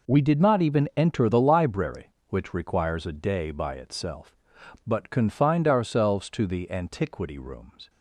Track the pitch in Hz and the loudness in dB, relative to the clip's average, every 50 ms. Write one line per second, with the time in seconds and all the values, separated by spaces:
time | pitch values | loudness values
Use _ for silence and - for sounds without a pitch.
0 | _ - 123 147 139 147 151 143 180 214 214 190 170 151 143 - 143 156 _ 139 | _ 4 2 4 4 4 4 4 4 4 4 4 2 2 2 2 0 2 _ 2
1 | 156 170 - - 117 107 113 120 127 139 156 170 165 131 92 98 90 69 60 - | 2 2 2 2 2 4 4 4 6 6 4 4 2 2 0 -2 -4 -4 -6 -12
2 | - _ _ _ _ _ - 95 90 - - 90 82 - - 90 82 82 82 82 | -16 _ _ _ _ _ -6 -6 -6 -4 -6 -6 -6 -2 -2 0 0 0 -2 -4
3 | - 92 78 76 - 101 98 92 80 78 76 73 78 71 67 65 64 _ - - | -6 -8 -10 -6 -4 -4 -2 -2 -4 -6 -6 -6 -6 -6 -6 -10 -14 _ -12 -8
4 | - 87 73 - - _ _ _ _ _ _ - - - - - _ 113 113 104 | -8 -8 -10 -10 -16 _ _ _ _ _ _ -20 -20 -20 -20 -16 _ -4 -4 -4
5 | - - - 135 113 104 - - 143 147 165 170 160 156 139 123 113 - - 120 | -4 -4 0 0 0 0 2 2 2 2 2 2 2 2 2 2 0 0 0 2
6 | 107 104 101 98 - - - - 107 90 92 90 90 - 92 92 87 87 - - | 2 2 2 0 -4 -8 -4 -4 -4 -2 -2 -6 -6 -6 -6 -6 -6 -8 -6 -6
7 | 160 147 - - 92 71 71 69 64 65 65 58 60 64 _ _ - _ _ _ | -6 -6 -4 -8 -8 -8 -8 -12 -12 -12 -14 -14 -16 -20 _ _ -20 _ _ _